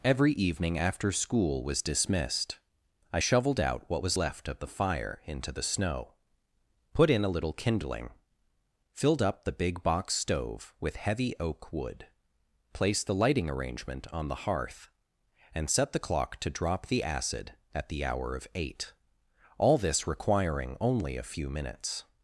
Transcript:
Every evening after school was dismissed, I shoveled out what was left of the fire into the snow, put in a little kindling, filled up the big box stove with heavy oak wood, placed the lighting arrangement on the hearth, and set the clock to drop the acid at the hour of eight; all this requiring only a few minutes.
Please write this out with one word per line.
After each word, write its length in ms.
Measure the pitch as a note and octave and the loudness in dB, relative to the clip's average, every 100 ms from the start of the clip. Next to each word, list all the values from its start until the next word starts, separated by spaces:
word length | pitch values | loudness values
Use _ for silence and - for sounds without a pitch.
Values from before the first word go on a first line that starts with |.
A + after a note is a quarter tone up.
Every 280 | C3 C3 C#3+ | 2 4 4
evening 480 | D3 F#2 D#2+ E2+ E2 | 4 2 2 0 2
after 320 | F2 - G#2 | 0 2 0
school 520 | - - A#2+ E2+ C2+ | 0 0 2 2 2
was 200 | C2 C#2+ | 0 -2
dismissed, 720 | - D2 - F#2+ B1 - - - _ _ _ _ _ | 0 0 2 2 2 -2 -4 -8 _ _ _ _ _
I 60 | F2+ | -2
shoveled 420 | - B2 C3 C3+ | 4 4 4 2
out 240 | C#2+ A#1+ - | 0 -2 -2
what 140 | E2 | -2
was 140 | F2 | 0
left 360 | F2+ D#2 - - | 0 0 -2 -8
of 100 | - | -8
the 80 | C#2+ | -8
fire 540 | - G2 D2+ G#1 - | -2 0 0 -4 -8
into 280 | - C#2+ - | -8 -8 -6
the 100 | C2 | -6
snow, 520 | - - F#2+ C2 A1+ _ _ _ _ _ _ _ _ | -4 0 0 -2 -8 _ _ _ _ _ _ _ _
put 160 | - D#3+ | 6 6
in 140 | A2+ | 6
a 60 | G2+ | 4
little 240 | E2+ D#2+ | 2 -2
kindling, 560 | - A#2+ A2 C#2+ A1+ A#1 - _ _ _ _ _ _ _ | 0 0 0 -2 -6 -8 -16 _ _ _ _ _ _ _
filled 320 | - C#3 E3 | 0 2 4
up 220 | G2 - | 2 0
the 80 | - | -6
big 320 | - F2+ F2 | 0 -2 0
box 280 | E2+ E2+ - | 0 0 0
stove 600 | - - D#2 A#1 A1 - _ | -4 0 -2 -2 -8 -14 _
with 160 | D#2+ - | -6 -2
heavy 360 | - A2+ B2 - | -2 0 -2 -2
oak 320 | E2 D2 - | -4 -4 -6
wood, 360 | D#2+ B1+ - - _ _ _ _ _ _ | -6 -6 -10 -18 _ _ _ _ _ _
placed 340 | - G2 G#2 - | 0 0 2 -2
the 80 | |
lighting 340 | G2 A#2 D3 D#2+ | 2 2 2 0
arrangement 560 | C2+ B1+ B1 - C2 - | -4 -6 -8 -8 -10 -8
on 160 | E2 D2 | -6 -4
the 160 | C2 | -4
hearth, 460 | - E2+ A#1+ - - _ _ _ _ _ _ | -2 -2 -4 -10 -20 _ _ _ _ _ _
and 160 | D#2+ D#2 | -6 0
set 240 | - C#3 | 0 0
the 60 | - | -2
clock 420 | - D2+ B1+ - | -2 -2 -2 -4
to 80 | E2 | -6
drop 380 | - E2+ F#2 - | -2 -2 -2 0
the 140 | B2+ | -2
acid 520 | C#2+ C#2 - A1+ - - _ | 0 -2 -2 -6 -8 -18 _
at 140 | D#2 - | -8 -4
the 160 | D2 | -4
hour 320 | C2+ B1+ B1 | -2 -2 -4
of 140 | C2 - | -6 -6
eight; 420 | - C#2+ - - _ _ _ _ _ - - | -4 -6 -6 -14 _ _ _ _ _ -20 2
all 200 | A2+ D3 | 4 4
this 300 | F2+ D2+ - | 4 0 -2
requiring 680 | D2+ - G2+ F2+ C#2+ B1+ C2 | -2 2 2 2 0 -4 -2
only 340 | A#2 B2+ D#2 | 0 2 0
a 160 | B1+ - | -4 -6
few 180 | - C#2 | -6 -4
minutes. 540 | D2 C2 - - - - _ | -4 -6 -6 -8 -8 -12 _